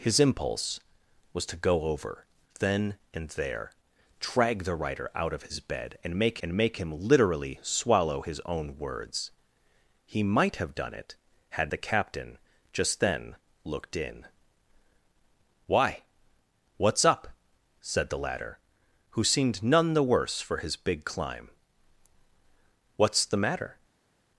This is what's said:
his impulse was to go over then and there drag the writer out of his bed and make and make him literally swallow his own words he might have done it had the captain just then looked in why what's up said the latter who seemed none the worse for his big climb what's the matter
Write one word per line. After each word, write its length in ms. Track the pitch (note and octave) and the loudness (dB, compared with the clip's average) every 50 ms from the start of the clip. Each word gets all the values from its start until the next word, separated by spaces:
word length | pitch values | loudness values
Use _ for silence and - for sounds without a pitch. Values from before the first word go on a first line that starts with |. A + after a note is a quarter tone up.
his 180 | - A#2 G#2+ - | 2 2 6 6
impulse 600 | C#3+ C#3 A#2 - C#2+ B1 A1+ A1+ - - - - _ _ _ _ _ _ _ _ _ _ | 6 6 4 0 -4 -4 -4 -4 -6 -6 -8 -10 _ _ _ _ _ _ _ _ _ _
was 140 | _ F2 - | _ -6 -6
to 100 | - - | -6 -8
go 280 | E2 - F#2 F2+ D#2+ D2+ | -2 2 2 2 4 2
over 420 | D#2+ D2+ D2 - - - - - _ _ _ _ _ _ - | 0 -2 -2 -6 -10 -12 -12 -18 _ _ _ _ _ _ -2
then 360 | - G2 G2+ G2+ G#2 G#2 G2 _ _ _ - | 0 2 2 2 0 -2 -4 _ _ _ -10
and 160 | E2+ E2 D2+ | -10 -10 -6
there 440 | - - C#2+ C2+ A#1+ A1 G#1+ - _ _ _ _ _ _ _ _ _ _ | -4 -4 -4 -4 -4 -6 -10 -12 _ _ _ _ _ _ _ _ _ _
drag 440 | - - - B2 A#2 A#2 A#2+ G2 F2 | -10 -2 2 2 2 2 2 -2 -2
the 100 | F#2 F2 | -4 -2
writer 380 | D#2+ D2+ C#2 C2+ - B1 - - | -2 -2 -4 -4 -6 -8 -8 -4
out 180 | - E2+ E2 | -2 -2 -2
of 120 | D#2 D2 - | -2 -6 -8
his 160 | - - - | -10 -12 -12
bed 400 | _ - D2 B1 A#1+ B1 - - - | _ -6 -6 -6 -6 -10 -12 -10 -8
and 120 | E2+ E2+ | -4 0
make 240 | F#2+ A2 A#2 A2+ - | 2 2 2 2 0
and 120 | - E2+ F2 | -6 -2 2
make 240 | G2 A2+ A2+ - | 2 2 2 0
him 180 | - F#2+ D#2+ D#2 | -4 -6 -6 -6
literally 640 | D2+ F#2 A#2 D3 C#3 A2+ F#2 E2 C#2+ C#2+ C2+ C2+ - | -6 4 6 6 6 6 4 2 -2 -4 -8 -10 -10
swallow 600 | - - - - - A#2+ A2+ G2 F2 D#2 C#2+ C2+ | -8 -4 -4 -2 2 4 4 4 4 2 -2 -4
his 200 | - F2 D#2 D2 - | -4 -6 -8 -8 -6
own 300 | - E2+ D#2+ D2+ C#2+ C2+ | -4 -4 -4 -4 -6 -8
words 560 | C#2+ D2 C2+ B1+ G#1+ A1+ A#1 - - - - - _ _ _ _ _ _ _ _ _ _ _ _ _ _ | -8 -8 -6 -6 -8 -10 -8 -8 -8 -10 -10 -14 _ _ _ _ _ _ _ _ _ _ _ _ _ _
he 180 | _ - G#2+ | _ -2 0
might 340 | G#2 G2 G2+ C3 F3+ G3 - | 0 2 4 2 2 2 0
have 200 | - F#2+ D2+ - | -4 -8 -6 -4
done 160 | - C2 A#1 | -8 -8 -8
it 240 | A1 G#1+ - - - _ _ _ _ _ _ _ | -8 -14 -16 -16 -20 _ _ _ _ _ _ _
had 220 | - - - D2+ | -4 -4 -2 -2
the 60 | - | -2
captain 600 | D#2 - - A2 G#2+ G2 - - - B1 A#1 A#1 - _ _ _ _ _ _ - | -8 -4 0 0 0 0 0 -6 -10 -10 -10 -16 -20 _ _ _ _ _ _ -2
just 260 | - F2+ - - - | -2 -2 -2 0 2
then 380 | A#2 G#2 E2 B1 A#1 A1+ A1+ _ _ _ _ _ _ | 2 2 2 -2 -6 -12 -16 _ _ _ _ _ _
looked 320 | D#2 D2+ C2+ - _ - | -8 -8 -8 -8 _ -6
in 320 | F2 D2 B1 A1+ A#1 - - _ _ _ _ _ _ _ _ _ _ _ _ _ _ _ _ _ _ _ _ _ _ _ _ _ _ _ | -6 -6 -6 -8 -14 -20 -20 _ _ _ _ _ _ _ _ _ _ _ _ _ _ _ _ _ _ _ _ _ _ _ _ _ _ _
why 360 | - F2+ A#2 C3+ G#2 - - _ _ _ _ _ _ _ _ _ _ _ _ _ _ _ | 2 4 4 4 4 0 -6 _ _ _ _ _ _ _ _ _ _ _ _ _ _ _
what's 280 | _ F#2 G#2+ - - - | _ 2 4 4 6 4
up 240 | E3 D3 - - - - _ _ _ _ _ _ _ _ _ | 4 4 4 -4 -18 -20 _ _ _ _ _ _ _ _ _
said 280 | - - - - D2+ D2 | -12 -2 -2 -2 0 0
the 100 | D2+ C#2 | -4 -4
latter 400 | C#2 C2 B1+ - A1+ A1+ - _ _ _ _ _ _ _ _ _ _ _ | -4 -6 -6 -6 -8 -10 -12 _ _ _ _ _ _ _ _ _ _ _
who 120 | - A#2 G#2+ | -2 0 2
seemed 400 | - - D3 C3+ B2+ A2 F#2+ G2+ | 2 2 2 2 2 0 0 2
none 300 | A#2 D3 E3 E3 E3 D#3+ | 4 4 4 4 4 2
the 100 | D3+ C#3 | 2 4
worse 380 | B2 A#2+ D#2+ C2 - - - | 4 4 2 2 -2 -6 -8
for 160 | - - E2 | -6 -6 -6
his 180 | D2 - D#2+ - | -4 -4 -8 -8
big 300 | - _ F#2 F2+ D#2 - | -4 _ -2 -2 -2 -4
climb 440 | - - F#2+ D#2+ C2 B1 A#1 A#1 - - _ _ _ _ _ _ _ _ _ _ _ _ _ _ _ _ _ _ _ _ _ _ _ _ _ _ _ _ | -8 -4 -4 -4 -4 -6 -10 -14 -18 -20 _ _ _ _ _ _ _ _ _ _ _ _ _ _ _ _ _ _ _ _ _ _ _ _ _ _ _ _
what's 280 | - G#2 G#2+ - - - | 4 4 6 6 0 0
the 120 | - - | 2 2
matter 420 | G2+ G2+ A#2 F3 - - - - _ _ _ _ _ _ _ _ _ _ _ _ | 2 2 0 0 -4 -6 -12 -12 _ _ _ _ _ _ _ _ _ _ _ _